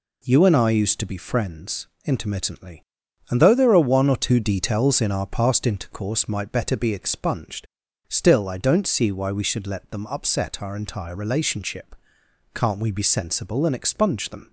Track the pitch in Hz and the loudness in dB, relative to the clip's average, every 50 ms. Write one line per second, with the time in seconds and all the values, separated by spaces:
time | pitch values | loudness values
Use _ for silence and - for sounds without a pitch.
0 | _ _ _ _ _ 123 123 143 185 190 165 131 117 113 113 110 107 104 - - | _ _ _ _ _ 2 4 6 6 6 6 6 4 4 4 2 2 0 -2 -4
1 | 104 95 98 92 - - - 123 107 92 80 78 - - - - - _ _ _ | -6 -6 -6 -10 -6 -2 -2 -2 -2 -2 -8 -12 -10 -10 -10 -10 -12 _ _ _
2 | _ 160 139 117 - 104 101 95 - - 85 - - 92 82 - _ _ _ _ | _ -2 -2 -2 -2 -4 -4 -4 -4 -6 -8 -10 -14 -18 -18 -18 _ _ _ _
3 | _ _ _ _ _ - 123 120 147 190 240 247 269 247 214 175 147 120 127 131 | _ _ _ _ _ -2 2 6 6 6 8 6 6 6 6 6 6 6 4 4
4 | 135 143 131 - - - 127 120 107 110 101 92 - - 113 107 127 139 131 - | 4 4 2 0 2 2 2 2 4 0 -2 -2 -2 -2 0 2 2 2 2 2
5 | 113 101 101 98 98 - - - 117 127 127 - - 123 104 98 - - - - | 0 0 0 -2 -4 -4 -2 0 2 2 2 0 0 -2 -2 -2 -8 -14 -10 -8
6 | 101 98 110 - - - 104 101 101 104 - 123 - - 135 107 - 113 104 95 | -6 -4 -4 -4 -4 -4 -4 -4 -6 -4 -4 -4 -2 -2 -2 -2 0 -2 -2 -2
7 | - - - - - 175 123 82 - - - - - _ _ _ _ _ _ _ | -6 -8 -8 -4 -4 -4 -4 -4 -8 -12 -14 -14 -14 _ _ _ _ _ _ _
8 | _ _ - - - 175 151 110 101 95 92 95 - 127 147 196 185 - - - | _ _ -6 2 6 6 6 6 4 -4 -6 -2 2 2 2 2 0 -2 0 0
9 | 120 104 95 92 95 95 98 101 98 - - 113 98 98 98 90 - _ - 101 | 0 0 0 -2 -4 -2 -2 -2 -4 -2 -4 -4 -6 -6 -8 -8 -8 _ -10 -10
10 | 104 117 135 147 - - - 143 101 - - - 101 98 101 104 104 - - 101 | -8 -8 -10 -8 -6 -4 -2 -2 -4 -4 -6 -10 -8 -8 -6 -6 -8 -6 -8 -8
11 | 85 85 90 95 104 107 123 156 151 - - 107 95 - - - - _ - - | -8 -8 -8 -6 -4 -2 -2 0 0 -2 -4 -4 -6 -6 -8 -10 -12 _ -20 -20
12 | _ _ _ _ _ _ _ _ _ _ _ - 123 110 101 101 110 113 95 110 | _ _ _ _ _ _ _ _ _ _ _ -2 -2 -2 0 -2 -4 -4 -2 -2
13 | 104 - - - 87 85 - - - - 107 131 160 165 131 - - - - - | -2 -2 -2 -2 -2 -4 -6 -8 -6 -4 -2 -2 0 0 -2 -2 -4 -6 0 0
14 | 214 208 135 101 - - 110 104 - _ | 0 0 0 -4 -6 -10 -10 -14 -16 _